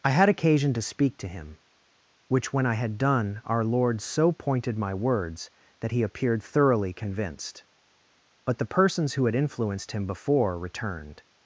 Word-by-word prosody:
I 135 - +4
had 190 +9 +6
occasion 155 -7 +4
to 115 - -3
speak 135 +4 0
to - - -8
him, 80 -4 -13 0.7
which 130 -2 0
when 135 -1 +1
I 120 - +2
had 110 -1 -3
done, 115 -5 +1
our 115 0 0
Lord 120 -1 +1
so 160 +9 +2
pointed 125 -7 -2
my 100 -3 -3
words 95 -6 -2 0.3
that 115 - -5
he 120 0 +1
appeared 115 +1 -1
thoroughly 120 -7 +3
convinced. 100 -5 -7 0.8
But 125 -2 -1
the - - -2
persons 175 - +2
who 135 -2 +1
had 115 -1 +1
influenced 115 -8 -2
him 100 -3 -4
before 100 0 +1
returned. 85 -4 -8
115 Hz, 170 wpm, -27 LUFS, 100-135 Hz, 0.8 s, had